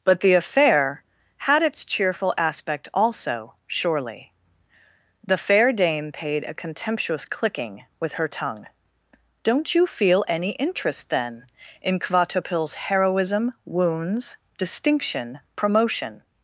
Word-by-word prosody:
"But 185 -1 +4
the 190 -2 +6
affair 165 - +4 0.3
had 290 +3 +4
its 315 -4 0
cheerful 185 -1 0
aspect 155 -2 -1
also, 190 - 0
surely?" 145 -10 -2 0.9
The 190 -3 +2
fair 210 +7 +5
dame 160 - 0
paid 150 -1 -4
a 155 - -9
contemptuous 165 -1 -3
clicking 115 - -5
with 165 -2 -4
her 160 -2 -2
tongue. 140 -10 -5 0.8
"Don't 285 +9 +1
you 350 +1 +6
feel 195 - +3
any 175 +4 -2
interest, 325 - -2
then, 120 0 -3 0.3
in 185 -1 -1
Kvatopil's 175 -3 0
heroism, 195 +4 +1
wounds, 175 +6 -1 0.2
distinction, 185 - +1 0.2
promotion?" 215 +2 0
180 Hz, 115 wpm, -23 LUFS, 155-215 Hz, 0.9 s, the